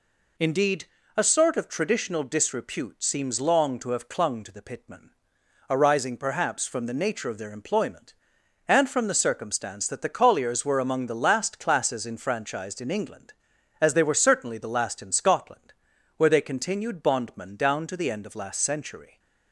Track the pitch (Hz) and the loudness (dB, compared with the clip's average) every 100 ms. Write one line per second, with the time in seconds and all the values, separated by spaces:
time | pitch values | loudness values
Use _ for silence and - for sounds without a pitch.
0 | _ _ _ _ 160 160 202 185 - _ | _ _ _ _ 0 2 0 -2 -8 _
1 | _ - 208 - 320 254 - - 156 220 | _ 0 2 4 4 2 -6 -4 0 0
2 | - 170 131 151 - 123 - - 117 _ | 0 -4 -2 -2 0 -2 -8 -8 -8 _
3 | - 147 135 113 143 170 147 123 127 123 | -4 -2 -2 -2 2 4 2 -2 -4 -4
4 | - - 165 117 101 104 - 123 - 90 | -4 -2 -2 -2 -10 -16 -14 -14 -14 -20
5 | - _ _ _ _ _ _ 135 143 147 | -20 _ _ _ _ _ _ 4 6 4
6 | 127 120 135 143 147 107 - 127 117 127 | 0 -4 -4 -2 -2 -4 -6 -4 -4 -2
7 | 202 208 127 107 107 104 - 214 160 87 | -2 -4 -8 -6 -10 -12 -2 0 0 -6
8 | - _ _ _ _ _ - 220 269 254 | -20 _ _ _ _ _ 2 4 4 0
9 | 220 175 160 123 107 - 104 101 - 135 | 0 2 0 0 -4 -6 -6 -6 -6 -4
10 | 151 - 247 175 123 120 143 135 127 131 | -6 4 4 4 0 -2 0 0 0 -2
11 | 120 113 151 220 208 - - 143 - 117 | -4 0 2 2 0 -4 0 2 0 -6
12 | 113 113 - 117 107 107 95 - 123 202 | -8 -6 -2 -4 -4 -8 -8 -8 -4 -4
13 | 170 - - _ _ _ _ _ 156 147 | -4 -12 -20 _ _ _ _ _ 4 4
14 | 151 143 269 262 123 113 113 120 117 - | 4 4 4 4 0 -8 -4 -2 -2 -6
15 | 95 - 190 165 - - _ _ _ _ | -2 2 4 2 0 -20 _ _ _ _
16 | _ _ 160 151 147 131 - 196 226 180 | _ _ 6 6 2 -6 -2 -4 -4 0
17 | 151 131 117 - 92 101 139 147 160 180 | 2 2 -2 -10 -14 0 0 0 -4 -4
18 | 156 107 101 107 104 - - 151 - 82 | -4 -4 -8 -10 -8 -4 -2 -2 -6 -16
19 | 73 _ _ _ _ | -20 _ _ _ _